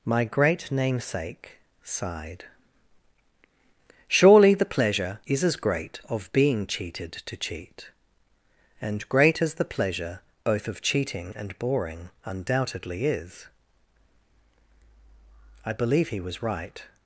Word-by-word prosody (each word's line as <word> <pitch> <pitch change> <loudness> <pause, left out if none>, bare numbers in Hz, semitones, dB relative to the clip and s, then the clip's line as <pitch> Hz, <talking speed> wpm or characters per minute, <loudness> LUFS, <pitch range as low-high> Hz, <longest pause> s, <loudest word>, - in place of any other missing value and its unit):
My 115 +1 +1
great 145 +8 +2
namesake 130 -3 -4 0.2
sighed, 85 0 -8 1.6
"Surely 200 +1 +10
the 200 0 +1
pleasure 105 - -1
is 140 +2 0
as 175 -3 +2
great - - -4
of 110 -4 -6
being 135 -7 +3
cheated 90 -3 -7
to - - -11
cheat," - - -9 0.9
and 105 0 -6
great 150 +5 +5
as 160 -2 -1
the 160 - -2
pleasure 90 -1 -4 0.2
both 110 -1 -1
of 110 -5 -8
cheating 135 -11 -2
and 100 -2 -11
boring 90 -10 -4 0.2
undoubtedly 95 +1 -4
is, 90 - -4 2.2
I 110 - -4
believe 140 +9 +1
he 105 - -6
was 90 -1 -9
right. - - -6
115 Hz, 115 wpm, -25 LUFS, 95-140 Hz, 2.2 s, Surely